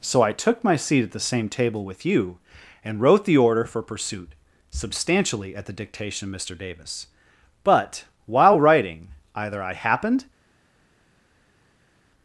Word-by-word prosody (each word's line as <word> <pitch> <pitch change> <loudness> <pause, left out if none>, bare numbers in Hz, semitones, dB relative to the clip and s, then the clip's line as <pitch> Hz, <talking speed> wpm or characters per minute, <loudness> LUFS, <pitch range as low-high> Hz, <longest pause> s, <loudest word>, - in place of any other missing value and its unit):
So - - +2
I - - +2
took 230 +1 -1
my 185 -6 +3
seat 140 -3 +1
at 110 - -10
the 110 - -11
same 110 +1 -2
table 110 -1 -3
with 95 -1 -14
you, 90 -1 -1 0.5
and 110 -1 -8
wrote 200 - +5
the 165 -8 +4
order 115 -3 +4
for 115 -1 -8
pursuit, 105 -4 -8 0.4
substantially 105 - -2
at 100 - -13
the 105 - -11
dictation 100 0 -9
of - - -10
Mister 95 -1 -9
Davis. 90 0 -11 0.6
But, - - +2 0.2
while - - +6
writing, 95 - +3 0.3
either 105 -1 -7
I 95 0 -6
happened 240 - -1
110 Hz, 145 wpm, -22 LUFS, 95-135 Hz, 0.6 s, while